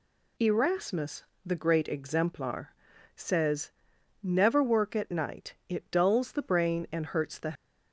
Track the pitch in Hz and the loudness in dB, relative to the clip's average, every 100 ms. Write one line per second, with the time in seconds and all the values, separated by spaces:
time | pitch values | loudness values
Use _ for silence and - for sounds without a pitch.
0 | _ _ _ _ 220 214 294 370 - 170 | _ _ _ _ 2 4 2 -2 -4 -4
1 | 147 - _ _ 175 170 165 160 156 147 | -6 -8 _ _ -6 -2 2 2 2 -6
2 | 139 160 170 - 131 - 143 _ _ - | -2 0 0 -2 -6 -6 -10 _ _ -20
3 | - - - 170 156 147 - _ _ _ | -20 -18 -4 0 0 -2 -6 _ _ _
4 | _ _ 185 180 208 285 262 220 208 220 | _ _ -2 2 4 4 2 2 0 -2
5 | - 170 139 - - - _ 180 _ 175 | -4 -4 -4 -8 -16 -20 _ -8 _ 2
6 | 185 226 254 - - 180 170 170 - 165 | 4 4 0 -6 0 2 2 -2 -4 -6
7 | 156 165 156 - 156 151 _ _ _ | -4 -2 -4 -6 -8 -10 _ _ _